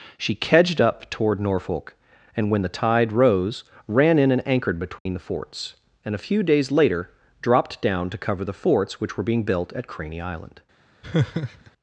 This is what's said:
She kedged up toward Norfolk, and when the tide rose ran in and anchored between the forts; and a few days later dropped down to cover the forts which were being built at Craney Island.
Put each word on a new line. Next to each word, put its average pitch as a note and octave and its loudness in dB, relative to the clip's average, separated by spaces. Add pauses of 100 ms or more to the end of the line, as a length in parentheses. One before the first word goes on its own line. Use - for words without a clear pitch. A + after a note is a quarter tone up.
(180)
She - -4
kedged E3+ 4
up - 0
toward G#2+ -2
Norfolk, F#2+ -4 (400)
and G#2+ 0
when G#2 2
the F#2 -4
tide A2+ 2
rose G#2+ 2 (240)
ran D3 4
in C#3 4
and B2+ 0
anchored B2 -2
between F2+ -8
the F2+ -6
forts; - -10 (300)
and G#2+ -4
a G2+ -8
few G#3 0
days D3 2
later A2 2 (320)
dropped B2 2
down F#2 0
to F#2+ -10
cover G2 -4
the F#2+ -8
forts A2+ 0
which - -6
were G#2 -4
being A2+ -2
built F2+ -2
at B2 -10
Craney D#2+ -10
Island. E2+ -10 (1200)